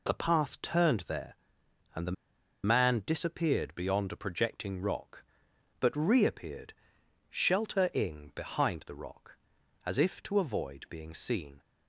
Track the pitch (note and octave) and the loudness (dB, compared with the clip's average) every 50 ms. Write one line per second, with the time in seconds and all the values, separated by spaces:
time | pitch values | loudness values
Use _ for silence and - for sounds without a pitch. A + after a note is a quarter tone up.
0 | _ - A#2 - - E3+ E3+ D#3+ D3 - - - - - - E3+ F3 D#3+ B2+ G#2 | _ 0 0 2 2 2 2 2 2 0 -4 -10 -8 0 2 4 4 4 4 2
1 | - - E2+ D2 C2 - - _ _ _ _ _ _ _ _ _ _ _ _ E2 | 0 -4 -6 -6 -6 -8 -16 _ _ _ _ _ _ _ _ _ _ _ _ -4
2 | E2+ F2 F#2 _ _ _ _ _ _ _ _ _ - G#2 A#2 B2 B2+ B2+ B2 A2 | -2 -2 -4 _ _ _ _ _ _ _ _ _ 0 2 4 4 4 4 2 0
3 | F#2 - D#3+ - - E3 _ - E3+ D#3+ C3+ F#2+ D#2 D2 - - F2+ F#2 F#2+ G2+ | 0 -2 -2 -2 -2 -4 _ -2 0 2 2 0 0 -4 -4 -2 0 2 2 2
4 | G2+ F#2 - - - G2+ E2+ - A2+ A2 - - - G2+ G2 F2+ F#2 G2+ E2 - | 0 -2 -6 -4 -6 -6 0 0 0 0 0 -6 -6 -6 -4 -2 -2 -2 -2 -2
5 | - _ - - - _ _ _ _ _ _ _ _ _ _ _ - A#3+ - D3 | -6 _ -20 -20 -20 _ _ _ _ _ _ _ _ _ _ _ 0 0 2 2
6 | D#3 F3 A#3+ C4 G#3 A#2+ - - - D#2+ C#2+ C2 C2 - - _ _ _ _ _ | 2 4 4 4 4 2 0 -2 -10 -10 -10 -10 -12 -16 -20 _ _ _ _ _
7 | _ _ _ _ _ _ - - - - F3 G3+ A3 - - G3 F#3 - - C3+ | _ _ _ _ _ _ -6 -2 2 2 2 2 0 0 0 0 0 2 2 0
8 | G#2+ F2 D2+ D2+ D2 C#2+ _ - D#2 - - - C#3+ A#2 F2+ D#2 - - D2 C#2+ | 0 0 -2 -8 -14 -12 _ -10 -10 -6 0 2 2 2 2 -2 -8 -10 -10 -8
9 | D2 C2 - - _ - - _ _ _ _ _ _ _ _ _ _ - F#2+ A2+ | -10 -10 -10 -14 _ -20 -20 _ _ _ _ _ _ _ _ _ _ -2 2 2
10 | D#3 F#3 - - - - G3+ G3+ F3+ B2+ G#2+ F2+ D2+ C2+ C#2 C#2+ - _ - D#2+ | 2 2 0 -8 -8 0 0 0 0 2 -2 -2 -2 -4 -10 -14 -12 _ -10 -10
11 | D#2 D#2+ D#2+ - - - B2 F#2+ D2+ C#2+ C#2 C#2 _ _ _ _ _ | -8 -8 -6 -6 -2 -2 -2 -2 -2 -8 -16 -20 _ _ _ _ _